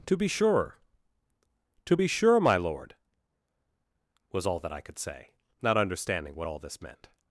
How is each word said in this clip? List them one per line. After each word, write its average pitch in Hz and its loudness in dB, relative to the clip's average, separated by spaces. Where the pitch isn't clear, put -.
'To 190 2
be 202 0
sure, 185 2
to 175 4
be 185 0
sure, 233 4
my 120 6
lord!' 82 -4
was 92 -6
all 87 -2
that 80 -8
I 76 -12
could - -18
say, 67 -12
not 110 2
understanding 87 -2
what 82 -8
all 78 -8
this 73 -14
meant. 62 -18